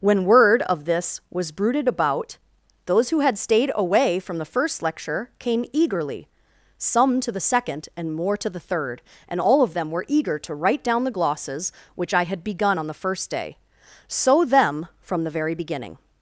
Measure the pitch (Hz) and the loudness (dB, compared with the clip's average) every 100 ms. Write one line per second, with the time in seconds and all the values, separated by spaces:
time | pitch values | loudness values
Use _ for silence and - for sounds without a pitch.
0 | 196 208 185 240 214 233 - 165 147 170 | 4 2 6 6 6 4 2 -2 0 -2
1 | - - _ 180 165 151 208 285 247 175 | -2 -12 _ -6 -6 -2 0 2 0 0
2 | 151 139 - - _ _ _ _ - 190 | 0 0 -6 -14 _ _ _ _ 2 2
3 | 254 320 277 208 - 220 277 - 180 202 | 4 2 2 0 2 2 2 0 2 4
4 | 262 175 - 170 156 247 302 - 165 - | 4 0 -4 -6 -4 -2 -2 -2 -4 -4
5 | - 156 247 _ 247 233 240 294 330 185 | -6 -6 -6 _ -2 -2 -2 0 0 0
6 | 147 107 76 _ _ _ _ _ - 233 | -4 -8 -12 _ _ _ _ _ -2 2
7 | 269 254 240 185 - 247 196 147 - - | 4 2 -2 -4 -2 -2 -2 -8 -10 -8
8 | 165 156 180 202 214 170 - 170 135 120 | -6 -2 -2 -2 -4 -8 -4 -4 -4 -8
9 | _ - - 175 175 285 226 165 156 165 | _ -20 -8 -2 4 4 4 0 -4 -6
10 | - 294 190 151 - 147 175 285 240 233 | 0 0 0 -6 -6 0 0 0 0 0
11 | 262 196 156 151 - 139 185 - - - | 0 0 0 -2 -6 -8 -8 -12 -18 -8
12 | 175 180 170 185 190 185 208 180 156 156 | 0 0 0 -4 -6 0 0 0 -2 -6
13 | 185 190 - 139 82 - _ _ _ - | -6 -4 -4 -6 -6 -12 _ _ _ -20
14 | _ - 254 294 285 269 180 147 165 _ | _ -2 2 4 4 4 4 -2 -8 _
15 | - 175 160 156 160 160 156 147 110 147 | -6 -4 -2 -2 -4 -4 -6 -6 -8 -16
16 | _ _ | _ _